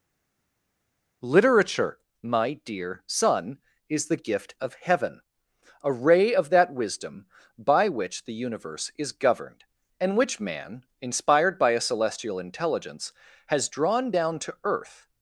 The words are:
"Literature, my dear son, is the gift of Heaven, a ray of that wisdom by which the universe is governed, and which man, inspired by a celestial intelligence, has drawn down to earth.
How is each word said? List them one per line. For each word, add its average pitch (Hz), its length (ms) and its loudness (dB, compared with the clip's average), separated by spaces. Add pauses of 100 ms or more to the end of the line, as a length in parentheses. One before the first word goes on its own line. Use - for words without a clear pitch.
(1200)
"Literature, 180 760 4 (240)
my 120 320 0
dear 92 520 -10
son, 123 520 0 (320)
is 151 180 -4
the 165 80 0
gift - 420 -4
of 131 140 -8
Heaven, - 480 -2 (640)
a 143 100 0
ray 170 420 4
of 170 140 0
that 175 240 4
wisdom 101 540 -6 (320)
by 156 320 2
which 104 340 -6
the 120 80 -10
universe 110 640 -8
is 143 160 -8
governed, - 520 0 (360)
and 190 160 0
which 247 240 0
man, 147 460 -8 (160)
inspired 147 560 2
by 123 140 4
a 117 80 2
celestial 107 580 -2
intelligence, 90 720 -6 (360)
has 143 200 0
drawn 220 460 -2
down 165 300 -2
to - 260 -10
earth. - 420 -6 (140)